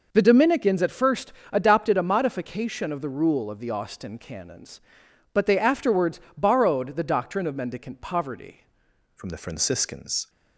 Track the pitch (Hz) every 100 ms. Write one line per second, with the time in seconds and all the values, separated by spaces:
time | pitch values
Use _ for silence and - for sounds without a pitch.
0 | _ 208 208 240 330 339 196 190 175 -
1 | 262 254 - - - 208 214 214 220 185
2 | 175 208 262 - 170 196 226 - 165 143
3 | 147 135 160 143 104 104 117 104 107 -
4 | - 113 - 110 87 85 - - _ -
5 | _ _ _ 202 202 196 226 269 262 190
6 | 175 - - - 196 254 214 135 127 147
7 | 151 139 - 196 170 139 123 120 - -
8 | - 175 143 113 92 - _ _ _ _
9 | _ _ 95 82 - 78 - 127 - 69
10 | - - - _ _